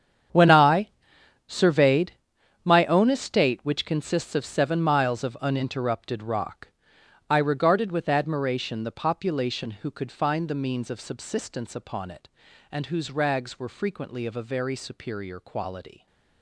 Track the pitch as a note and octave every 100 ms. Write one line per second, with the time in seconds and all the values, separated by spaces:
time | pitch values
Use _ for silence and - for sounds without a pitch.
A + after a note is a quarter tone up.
0 | _ _ _ E3+ E3+ D#3 C#3+ E3+ G#3+ _
1 | _ _ _ _ _ - F#3 D#3 C#3 C#3
2 | F3+ _ _ _ _ _ F3 E3+ E3+ E3+
3 | A#3 C4+ - G#3+ C#3 A#2+ C#3+ D3 - D#3
4 | - E3+ - D3+ - - C#3 E3 E3 C#3+
5 | B2+ A#2+ C3 A#2 C#3 C3+ C3 C3+ B2 A2+
6 | - A#2 A2 A2 - - - _ _ _
7 | _ _ _ D3+ D3 C#3 D#3+ G3 G#3+ E3+
8 | D#3+ C#3+ D3 D3 C3+ B2+ - A2+ A2+ -
9 | D#3+ E3+ F#3+ C#3+ B2 - A#2+ G#2 D3 -
10 | C3 - D3+ D#3 E3 C#3+ C3+ B2+ A#2 A#2+
11 | - B2 - A3 - C3 A#2 A#2+ - G#2+
12 | F#2 D#2 - _ _ - _ D3 C#3+ E3
13 | C3+ C#3 D3 C3+ B2 - A#2+ - G3+ -
14 | C#3+ B2 A#2 A#2 A#2 C3 B2+ C3 - -
15 | - G#2 F#2+ F2+ - A2+ F#2 F#2 - -
16 | _ _ _ _